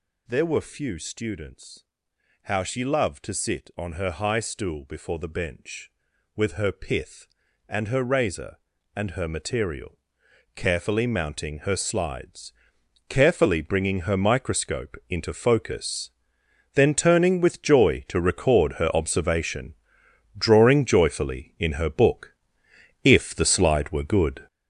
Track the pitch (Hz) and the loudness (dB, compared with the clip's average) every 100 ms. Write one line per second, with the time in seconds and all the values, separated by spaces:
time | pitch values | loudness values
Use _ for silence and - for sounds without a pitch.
0 | _ _ _ 123 165 131 - - 143 82 | _ _ _ -2 0 -2 -4 -8 -8 -8
1 | - - 113 90 69 - - - _ _ | -10 -10 -10 -8 -12 -18 -20 -20 _ _
2 | _ _ _ _ - 98 87 123 127 151 | _ _ _ _ -4 -4 -4 -6 -2 0
3 | 98 73 - - - 85 - - 85 82 | -2 -4 -10 -6 -4 -6 -8 -10 -10 -6
4 | 95 82 104 113 - - 98 76 71 78 | -6 -4 -2 -2 -4 -8 -6 -6 -10 -14
5 | - 82 82 85 82 60 - - - _ | -8 -8 -6 -8 -8 -10 -18 -18 -18 _
6 | _ _ _ - 107 - 101 - - 98 | _ _ _ -4 -4 0 -4 -4 -6 -6
7 | - - - _ _ _ _ 104 107 131 | -6 -20 -20 _ _ _ _ -6 -4 -4
8 | 123 135 113 78 64 - _ _ _ - | -2 -2 -2 -6 -14 -16 _ _ _ -8
9 | 104 87 82 80 - 120 95 69 58 _ | -6 -4 -6 -6 -6 -4 -4 -6 -14 _
10 | _ _ _ _ _ - 95 87 - 107 | _ _ _ _ _ -4 -2 0 0 -2
11 | 120 107 76 73 78 76 - 95 - 107 | 0 -2 -4 -6 -10 -8 -6 -4 -4 -4
12 | 82 65 - - - _ _ _ _ _ | -4 -8 -14 -20 -20 _ _ _ _ _
13 | _ 135 151 - 139 82 73 95 95 95 | _ 4 4 4 2 2 0 -2 0 -2
14 | 87 98 101 127 - 95 - 67 65 - | -2 0 2 0 -2 -6 -4 -8 -8 -18
15 | _ 87 87 82 123 113 - - - - | _ -6 -6 -2 2 2 0 -10 -8 -10
16 | - _ _ _ _ _ _ - 147 143 | -12 _ _ _ _ _ _ 2 4 4
17 | 170 170 180 185 170 - - 143 95 64 | 4 4 4 4 0 0 4 6 6 2
18 | - 90 87 - - 117 76 - 82 82 | -4 0 0 0 4 4 4 0 0 0
19 | 80 - 85 82 82 - 64 - _ _ | 0 -2 0 -2 -4 -10 -12 -20 _ _
20 | _ _ _ 101 113 110 117 143 127 101 | _ _ _ -6 6 8 8 6 4 4
21 | 78 - 69 65 - _ 82 73 80 - | 4 0 -6 -6 -12 _ -4 -2 -4 4
22 | 107 - - _ _ _ _ _ _ _ | 2 2 -16 _ _ _ _ _ _ _
23 | - 95 - - 80 - 85 76 76 76 | 6 6 4 -2 0 2 2 2 -2 -6
24 | 71 104 76 65 - _ | 0 0 0 -4 -20 _